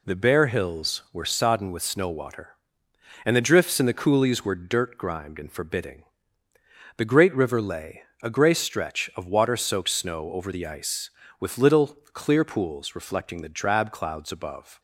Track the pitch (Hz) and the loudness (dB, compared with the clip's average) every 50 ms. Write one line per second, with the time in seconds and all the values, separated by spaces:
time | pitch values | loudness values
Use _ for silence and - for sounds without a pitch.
0 | _ - 92 92 107 123 139 151 151 123 127 117 95 87 82 80 78 - - - | _ -6 -4 2 4 4 6 6 4 2 2 -2 -2 -2 -4 -4 -4 -6 -6 -6
1 | _ _ - 87 80 - - - 123 117 113 110 104 92 87 82 - - - 101 | _ _ -10 -8 -6 -4 -2 0 2 2 2 2 -2 -6 -6 -6 -6 -6 -4 -4
2 | 95 90 82 76 71 71 - - - - _ _ _ _ _ _ _ _ _ _ | -4 -4 -4 -8 -10 -12 -14 -16 -18 -20 _ _ _ _ _ _ _ _ _ _
3 | _ - - - - 110 120 123 120 120 156 185 175 - - - 135 120 117 - | _ -20 -20 -4 0 2 2 4 6 8 6 6 6 4 0 0 2 0 0 0
4 | - 156 143 135 135 127 120 - - 101 95 87 90 87 - 120 123 - - - | 2 4 4 4 4 2 0 0 -2 -4 -4 -4 -4 -2 0 0 0 -2 -6 -8
5 | - 90 82 80 76 73 76 76 76 73 - - 85 80 - 90 78 71 65 71 | -6 -6 -6 -6 -10 -12 -14 -14 -14 -12 -10 -10 -6 -4 -4 -4 -4 -6 -16 -18
6 | _ _ _ _ _ _ _ _ _ _ _ _ _ _ _ - - - _ - | _ _ _ _ _ _ _ _ _ _ _ _ _ _ _ -20 -20 -20 _ -6
7 | 113 110 127 147 175 190 131 131 131 113 123 117 107 98 87 80 78 78 - - | -4 4 6 8 8 8 6 2 2 2 2 -2 -2 -2 -4 -6 -8 -12 -16 -20
8 | - _ _ _ - 117 110 135 147 160 170 - - - - 107 85 73 - - | -20 _ _ _ -10 -4 2 4 4 4 4 2 -2 -4 -4 -6 -6 -4 -6 -8
9 | - - _ - 90 90 95 107 113 117 123 113 - - 110 98 90 - - - | -8 -6 _ -12 -8 0 2 2 2 2 0 -2 -2 -2 -2 -2 -2 -2 -4 -4
10 | - 92 82 80 78 85 - 92 87 98 90 90 85 78 76 71 - - - - | -4 -6 -6 -6 -8 -8 -8 -8 -8 -6 -8 -8 -8 -8 -10 -10 -8 -8 -8 -8
11 | - - _ _ - - - _ 95 - - 117 127 143 151 151 143 135 - _ | -10 -14 _ _ -20 -20 -12 _ -8 -8 0 6 6 6 6 6 2 0 -4 _
12 | _ _ _ - - - 147 156 156 - - 113 95 82 76 69 - - - 87 | _ _ _ -6 0 2 2 2 2 0 -2 -4 -4 -4 -6 -10 -12 -12 -12 -12
13 | - - 95 92 - - 87 85 78 78 80 - - 101 104 107 110 110 - - | -10 -6 -6 -6 -6 -6 -12 -10 -12 -12 -10 -4 0 2 2 2 0 -2 -4 -6
14 | 90 80 80 78 76 - 92 80 82 76 69 67 - - - _ | -6 -6 -6 -8 -10 -10 -10 -8 -8 -10 -10 -12 -16 -20 -20 _